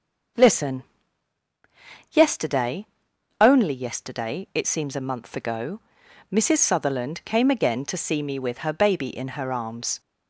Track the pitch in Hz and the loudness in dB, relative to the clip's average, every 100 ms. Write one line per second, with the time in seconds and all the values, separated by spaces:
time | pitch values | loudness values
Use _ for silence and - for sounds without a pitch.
0 | _ _ _ - 247 - 143 131 - _ | _ _ _ 6 6 6 -4 -6 -10 _
1 | _ _ _ _ _ _ _ _ - - | _ _ _ _ _ _ _ _ -20 -20
2 | _ - 311 - 156 135 123 160 - _ | _ 4 4 2 -2 0 -2 -4 -12 _
3 | _ _ _ _ 226 277 180 131 123 - | _ _ _ _ 6 6 4 -2 -6 -8
4 | - 123 113 151 190 160 - 165 147 131 | -8 -6 -6 -6 -4 -4 -2 -4 -4 -4
5 | 131 123 - 139 117 113 123 208 _ _ | -4 -6 -8 -8 -4 -4 -6 -10 _ _
6 | _ - _ 196 - 311 - 170 139 131 | _ -20 _ 0 2 2 2 2 0 -2
7 | 123 165 - 226 262 254 135 117 143 - | -4 -8 -2 2 2 2 0 0 -4 -6
8 | - 151 147 135 127 120 156 156 208 185 | -2 -2 -2 -4 -4 -4 -6 -2 0 0
9 | 127 - 131 147 131 123 113 117 - - | -4 -6 -8 -6 -6 -4 -6 -8 -8 -8
10 | _ _ | _ _